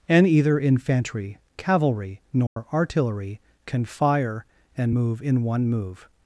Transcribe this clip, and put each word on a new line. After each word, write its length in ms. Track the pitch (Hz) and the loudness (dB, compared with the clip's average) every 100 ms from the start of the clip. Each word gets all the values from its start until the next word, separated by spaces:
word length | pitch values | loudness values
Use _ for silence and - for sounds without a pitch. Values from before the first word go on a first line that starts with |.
| - | 4
And 180 | 170 185 | 4 6
either 320 | 156 147 147 | 6 4 2
INFANTRY, 760 | 139 127 - 127 120 113 98 101 _ - | 2 2 2 -2 -2 -6 -10 -14 _ -10
CAVALRY, 640 | - 185 147 107 95 98 _ | 0 2 2 0 -6 -14 _
NOR 320 | 127 123 - 113 | -2 -2 -4 -6
ARTILLERY 680 | 156 170 160 123 104 98 104 _ _ | -2 0 0 -2 -4 -8 -12 _ _
CAN 200 | - 127 | -6 -4
FIRE 600 | 117 - 147 143 120 110 - _ _ - | -4 -2 0 0 -2 -6 -12 _ _ -4
AND 200 | 120 | -2
MOVE 280 | 120 117 117 | 0 -2 -4
IN 220 | 143 127 | -2 -2
ONE 260 | 117 120 120 | 0 -2 -2
MOVE. 380 | 117 95 92 - _ | -2 -6 -12 -20 _